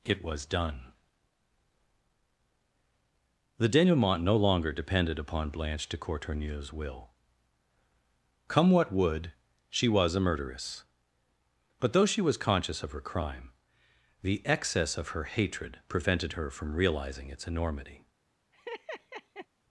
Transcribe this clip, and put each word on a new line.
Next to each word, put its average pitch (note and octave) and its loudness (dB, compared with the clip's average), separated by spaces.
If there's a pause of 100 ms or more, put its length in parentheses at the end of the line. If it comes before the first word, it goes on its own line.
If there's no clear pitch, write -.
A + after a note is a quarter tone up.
It F#2+ -2
was D#2 -6
done. D#2 -4 (2750)
The A2+ 4
denouement A#2+ 6
no G2 6
longer F#2+ 4
depended E2 0
upon D2+ -4
Blanche D#2 -6
de - -6
Courtornieu's D2+ -6
will. C#2 -10 (1400)
Come F3 6
what E3+ 4
would, E2 0 (360)
she A#2+ 0
was F#2 4
a G2 2
murderess. C#2+ -4 (1000)
But A#2 0
though F#3+ 4
she G3+ -2
was D#3 2
conscious F#2 0
of C#2 -8
her C2+ -10
crime, C2+ -6 (720)
the G2 -2
excess G#2 0
of D#2+ -6
her D#2+ -6
hatred - -4 (100)
prevented F2 -2
her D2+ -6
from D2+ -8
realizing C#2 0
its - -14
enormity. E2 -6 (1700)